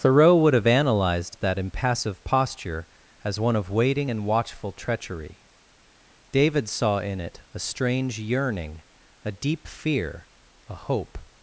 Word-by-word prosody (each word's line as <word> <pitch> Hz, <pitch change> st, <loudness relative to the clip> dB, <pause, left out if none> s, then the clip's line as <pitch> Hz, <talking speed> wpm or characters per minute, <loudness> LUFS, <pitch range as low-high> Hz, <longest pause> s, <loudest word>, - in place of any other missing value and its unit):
Thoreau 150 Hz, +6 st, +8 dB
would 155 Hz, -4 st, +6 dB
have 120 Hz, -, +3 dB
analyzed 105 Hz, -9 st, +3 dB
that 95 Hz, -1 st, 0 dB
impassive 100 Hz, +3 st, -2 dB
posture 90 Hz, -11 st, -1 dB, 0.4 s
as 105 Hz, 0 st, -3 dB
one 115 Hz, +1 st, +2 dB
of 100 Hz, -4 st, -2 dB
waiting 130 Hz, +6 st, +1 dB
and 110 Hz, -3 st, -3 dB
watchful 110 Hz, -1 st, -2 dB
treachery; 95 Hz, -9 st, -7 dB, 0.9 s
David 145 Hz, -4 st, +3 dB
saw 105 Hz, -2 st, +1 dB
in 100 Hz, -1 st, -5 dB
it 85 Hz, -1 st, -10 dB
a -, -, -9 dB
strange 130 Hz, -1 st, -2 dB
yearning, 110 Hz, -, -3 dB, 0.4 s
a 105 Hz, -, -4 dB
deep 140 Hz, +11 st, -4 dB
fear, 150 Hz, -5 st, -4 dB, 0.4 s
a -, -, -10 dB
hope. -, -, -5 dB
110 Hz, 135 wpm, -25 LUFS, 95-130 Hz, 0.9 s, Thoreau